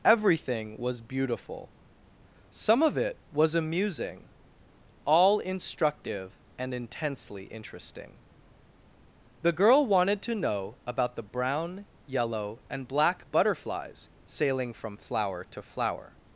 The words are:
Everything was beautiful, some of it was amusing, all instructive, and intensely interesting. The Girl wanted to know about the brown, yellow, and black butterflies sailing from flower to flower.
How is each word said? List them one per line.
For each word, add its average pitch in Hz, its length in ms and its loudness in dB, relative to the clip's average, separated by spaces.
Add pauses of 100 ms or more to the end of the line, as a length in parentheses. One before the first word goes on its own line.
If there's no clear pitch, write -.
Everything 160 760 2
was 120 240 -4
beautiful, 123 680 -4 (760)
some 240 320 2
of 269 160 2
it 113 220 -2 (100)
was 151 240 2
amusing, 160 760 -2 (760)
all 180 320 6
instructive, 147 1040 -2 (160)
and 131 160 -4
intensely 123 720 -6
interesting. - 800 -10 (1200)
The 170 80 4
Girl 233 340 6
wanted 196 380 2
to 233 120 -4
know 110 520 -2
about 123 280 -2
the 113 80 -6
brown, 151 600 -4 (180)
yellow, 117 640 -2
and 135 200 -8
black 147 420 0
butterflies 151 800 -2 (160)
sailing 131 480 -2
from 104 240 -10
flower 98 460 -2
to - 180 -12
flower. 101 560 -4 (180)